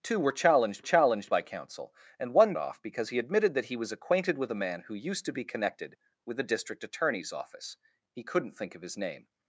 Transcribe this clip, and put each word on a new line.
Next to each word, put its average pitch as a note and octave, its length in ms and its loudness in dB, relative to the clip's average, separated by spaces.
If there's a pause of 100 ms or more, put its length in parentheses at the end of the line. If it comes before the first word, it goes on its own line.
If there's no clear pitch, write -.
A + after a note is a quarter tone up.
Two A3 160 0
were C#3 120 4
challenged C3 520 4
challenged B2+ 520 4
by F2+ 140 4
counsel D2 500 -12 (280)
and B2 120 -6
one G3 240 6
off - 260 -4
because A2+ 280 -6
he B2 80 -2
admitted C3+ 380 2
that A#2+ 100 0
he A#2+ 100 -6
was A2+ 160 -6
acquainted F3+ 460 0
with B2 140 -4
a G2+ 100 -4
man F2 200 -4
who - 120 -12
used B2+ 320 -8
to C#3+ 60 -4
be B2+ 120 -8
connected G2+ 520 -6 (300)
with A#2 120 -6
the C3 60 -2
District A2 400 -4
Attorney's A2 480 -4
office, - 460 -12 (340)
he A#2 120 -12
couldn't C3 280 -4
think G2 240 -10
of E2 80 -16
his F2+ 140 -12
name. E2 300 -8 (200)